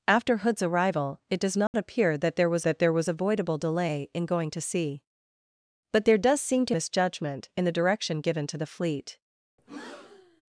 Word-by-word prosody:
After 230 +4 +5
Hood's 220 -1 0
arrival, 175 -5 0
it 185 - -1
does 195 0 -1
not 210 +3 +1
appear 190 - +1
that 165 +2 -1
there 175 -1 +3
was 170 0 -1
that 160 -2 0
there 170 -1 +4
was 165 +2 0
avoidable 185 -1 -1
delay 160 -3 -2
in 170 0 -3
going 170 -2 -1
to 165 - -6
sea; 150 -4 -3 0.9
but 220 -1 +3
there 220 -1 +7
does 270 +7 +3
seem 255 -1 +1
to - - 0
misjudgment 165 -4 -1
in 180 - 0
the 170 - +1
direction 170 -2 0
given 155 -2 -2
to 155 - -7
the 155 -1 -7
fleet. 155 -6 -5
170 Hz, 180 wpm, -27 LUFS, 160-195 Hz, 0.9 s, there